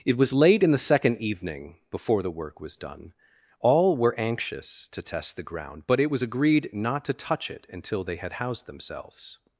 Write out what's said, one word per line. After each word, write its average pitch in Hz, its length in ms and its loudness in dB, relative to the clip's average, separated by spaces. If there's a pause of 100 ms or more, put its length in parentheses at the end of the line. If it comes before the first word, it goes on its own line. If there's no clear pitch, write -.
It 123 140 2
was 131 160 4
late 175 300 6
in 165 80 6
the 143 60 4
second 123 440 4
evening 85 560 -6 (140)
before 101 320 0
the 92 80 -2
work 80 280 -10
was 78 180 -12
done. 76 360 -12 (460)
All 160 360 6
were 120 240 2
anxious - 680 -6
to - 160 -10
test - 320 -6
the 90 80 -8
ground, 78 420 -10
but 127 140 4
it 147 120 2
was 127 140 -2
agreed 135 500 2
not 117 360 -2
to - 80 -2
touch - 360 -4
it - 200 -14
until 95 340 -6
they 87 140 -6
had 90 160 -8
housed 123 320 -6
themselves. - 760 -10 (200)